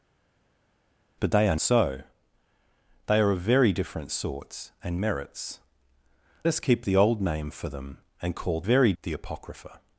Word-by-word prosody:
But - - -1
they 105 0 +5
are 80 - +2
so; 90 - +3 1.0
they 105 +1 +4
are 105 -1 +4
of 95 -2 0
very 120 +3 +5
different - - -5
sorts 70 - -6
and 90 +1 -4
merits. 100 -9 -4 0.9
Us 165 - +2
keep 125 -4 +2
the 95 -1 +1
old 105 +2 +5
name 75 -5 -2
for 85 0 -8
them 70 -1 -11 0.2
and 90 -1 -3
call 80 -2 -3
very 120 +2 +5
"the - - -4
Apocrypha." - - -11
95 Hz, 145 wpm, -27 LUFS, 80-110 Hz, 1.0 s, they